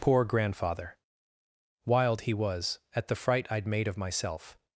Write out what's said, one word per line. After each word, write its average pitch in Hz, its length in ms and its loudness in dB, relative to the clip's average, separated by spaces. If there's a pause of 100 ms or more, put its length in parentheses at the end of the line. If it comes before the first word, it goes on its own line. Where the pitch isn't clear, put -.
Poor 127 240 4
grandfather! 92 720 -2 (880)
Wild, 120 360 2
he 117 120 -2
was, 101 460 -2 (160)
at 117 120 -2
the 117 80 0
fright 127 360 0
I'd 110 160 -2
made 107 200 0
of 95 120 -4
myself. 90 580 -6 (180)